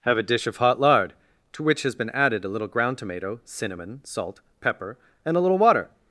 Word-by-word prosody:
Have 120 -1 +3
a 115 - +1
dish 120 0 0
of 115 - -4
hot 125 +1 +4
lard, 145 +1 +5 0.4
to - - -10
which 155 0 +2
has 135 -3 -1
been 120 -1 -5
added 135 -4 +1
a - - -5
little 110 +2 -5
ground 120 +5 -1
tomato, 95 0 -8
cinnamon, 100 +5 -9
salt, - - -8 0.2
pepper, - - -3 0.3
and 160 +2 0
a - - +5
little 185 +1 +3
water. 230 +2 +5
120 Hz, 215 wpm, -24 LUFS, 110-140 Hz, 0.4 s, lard